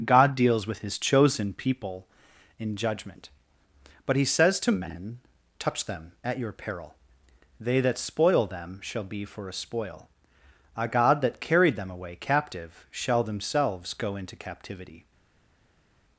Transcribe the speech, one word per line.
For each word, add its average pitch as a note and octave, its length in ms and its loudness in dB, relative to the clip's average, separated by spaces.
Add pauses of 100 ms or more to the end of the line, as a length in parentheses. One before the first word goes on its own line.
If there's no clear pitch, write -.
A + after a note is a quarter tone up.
God C3 320 8
deals A#2 300 4
with A2 140 -6
his G2+ 180 -6
chosen B2+ 560 4
people G2 540 -6 (520)
in G#2+ 160 -4
judgment; G#2 540 -6 (760)
but C3+ 100 2
he C#3 100 2
says F3 360 4
to B3 100 0
men, F2+ 460 -6 (420)
Touch - 260 -4
them E2 280 -10 (100)
at A#2+ 160 -4
your A2+ 120 -4
peril! F2 440 -10 (640)
They B2 220 2
that B2+ 160 0
spoil D#3 500 2
them F2 340 -10
shall - 220 -8
be G2+ 220 -8
for G2 220 -12
a F#2 60 -12
spoil; G2+ 560 -8 (680)
a A2+ 120 -2
god B2 340 4
that B2+ 180 -2
carried E3 360 4
them F#2+ 160 -8
away F2+ 280 -12
captive F#2+ 520 -2 (180)
shall A#2+ 340 0
themselves G#2 680 -2
go G2+ 220 -4
into G2 200 -10
captivity. F2+ 720 -14 (1120)